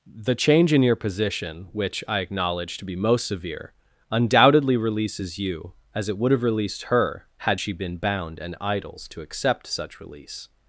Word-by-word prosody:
The 115 +3 -3
change 155 +6 +5
in 140 - +7
your 120 -2 +5
position, 95 -5 -4
which 100 -3 -3
I 105 -3 0
acknowledge 90 -2 -3
to - - -12
be 95 -1 -7
most 115 +6 +1
severe, 100 -4 -8 0.4
undoubtedly 130 +4 +6
releases 105 -5 -3
you, 90 -2 -6 0.2
as 105 0 -4
it 105 - -3
would 125 +5 +1
have 135 -3 +3
released 110 -4 -1
her, - - 0
had - - 0
she 100 - -3
been 90 -1 -7
bound 85 -5 -3
and 85 +1 -9
idols 100 0 -5
to - - -12
accept - - -2
such - - -6
release. 70 -2 -14
100 Hz, 175 wpm, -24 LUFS, 90-115 Hz, 0.4 s, in